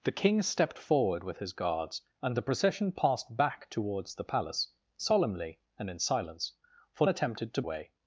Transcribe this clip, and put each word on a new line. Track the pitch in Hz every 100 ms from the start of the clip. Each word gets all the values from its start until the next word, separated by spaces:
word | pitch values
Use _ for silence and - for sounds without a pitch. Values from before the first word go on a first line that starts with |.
The | -
king | - 196 214
stepped | 196 - 160 -
forward | - 147 107 87
with | 92 85
his | 95
guards | - 87 82 80 - _ _
and | 135
the | 117
procession | 110 131 196 - 196
passed | - 143 127 - 113
back | 143 - -
towards | - 104 98 -
the | -
palace | - 131 80 - - _ _ -
solemnly | - 214 135 90 82 - _ -
and | 101
in | 87
silence, | - 131 98 82 - _ _ - _
for | - 156
attempted | 185 135 110 113
to | -
way. | 98 78 - _